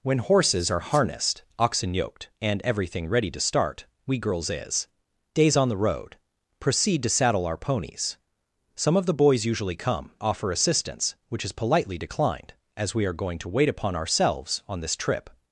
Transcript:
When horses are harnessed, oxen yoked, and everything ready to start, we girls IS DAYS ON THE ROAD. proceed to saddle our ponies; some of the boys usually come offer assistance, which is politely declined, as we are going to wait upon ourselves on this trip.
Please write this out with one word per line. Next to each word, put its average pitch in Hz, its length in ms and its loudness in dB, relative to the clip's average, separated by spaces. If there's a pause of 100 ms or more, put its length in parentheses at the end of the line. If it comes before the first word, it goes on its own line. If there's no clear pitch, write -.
When 131 140 2
horses 117 540 4
are 87 80 2
harnessed, - 640 0 (160)
oxen 113 340 0
yoked, 85 360 -4 (120)
and 104 220 0
everything 95 440 -2
ready 104 220 0
to 73 100 -10
start, 87 460 0 (220)
we 135 100 0
girls 95 320 -2
IS 71 380 -4 (480)
DAYS 156 200 6
ON 135 140 4
THE 107 80 -2
ROAD. 90 400 -2 (420)
proceed 147 440 2
to 117 60 0
saddle 107 360 2
our 82 120 -2
ponies; - 600 -4 (580)
some 156 220 2
of 196 80 2
the 180 80 0
boys 139 320 4
usually 107 300 -2
come 85 480 -4
offer 104 300 -2
assistance, - 640 -2 (140)
which 113 140 -6
is 95 60 -4
politely 113 480 -2
declined, 85 540 -4 (240)
as 104 180 -4
we 107 100 2
are 92 80 0
going 87 260 -4
to 92 100 -10
wait 135 200 2
upon 92 280 -2
ourselves 80 720 -2
on 95 100 -6
this 80 160 -4
trip. - 340 -4 (240)